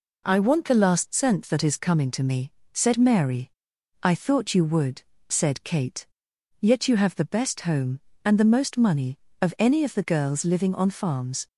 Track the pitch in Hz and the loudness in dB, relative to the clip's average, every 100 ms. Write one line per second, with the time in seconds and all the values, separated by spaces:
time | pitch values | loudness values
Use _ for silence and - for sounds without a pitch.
0 | _ _ - 196 202 320 - 240 190 175 | _ _ 0 2 2 0 2 2 4 2
1 | - - 262 185 - 151 156 - - 165 | -2 -2 0 0 -2 0 0 -2 0 0
2 | 131 - 135 131 131 _ - - 240 240 | 0 -2 -4 -4 -6 _ -14 -2 0 2
3 | 247 220 135 123 127 _ _ _ _ _ | 2 2 0 -4 -8 _ _ _ _ _
4 | 185 170 - 277 214 190 156 160 135 127 | -2 -2 0 -2 0 0 2 0 -2 -6
5 | _ _ _ - 156 131 - 160 127 - | _ _ _ -2 -2 -2 -4 -4 -4 -8
6 | - _ _ _ _ _ 208 254 - 226 | -18 _ _ _ _ _ 0 2 2 2
7 | 202 - 156 208 254 - 170 147 127 135 | 0 -2 -4 -2 -4 -6 -2 -2 -2 -6
8 | - - 208 208 220 240 277 - 226 147 | -12 -6 0 2 4 2 0 0 0 0
9 | 127 135 _ _ 180 - 233 311 294 - | -4 -8 _ _ -4 2 0 2 -2 -4
10 | 175 160 139 143 175 180 190 185 190 - | -2 -2 0 -2 -2 0 -2 0 -2 -2
11 | 190 135 127 131 - | -4 -4 -6 -8 -12